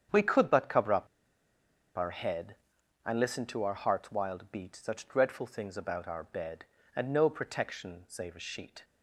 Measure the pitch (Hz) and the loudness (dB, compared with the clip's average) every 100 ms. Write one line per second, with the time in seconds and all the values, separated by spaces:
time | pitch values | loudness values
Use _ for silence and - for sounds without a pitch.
0 | _ 208 208 - 185 139 - 127 107 98 | _ 4 6 4 6 4 6 2 4 2
1 | - _ _ _ _ _ _ _ _ 95 | 0 _ _ _ _ _ _ _ _ -4
2 | 87 85 110 85 95 - _ _ _ _ | -4 -2 -4 -4 -8 -18 _ _ _ _
3 | - 117 123 - 117 117 101 98 113 98 | -4 0 0 0 -6 -4 -4 -2 0 0
4 | - 104 98 92 95 104 92 - - - | -2 -4 -2 -6 -8 -10 -10 -10 -8 -8
5 | - 131 131 - 120 - 101 98 95 87 | -2 2 2 2 -8 -6 -8 -6 -6 -6
6 | 85 82 80 95 82 80 - _ _ - | -6 -8 -6 -6 -6 -10 -16 _ _ -6
7 | 127 143 156 151 131 - 113 - 92 87 | -2 4 2 2 -6 -4 -4 -6 -12 -14
8 | 92 - 87 87 - - - - - _ | -14 -10 -10 -10 -12 -12 -14 -20 -20 _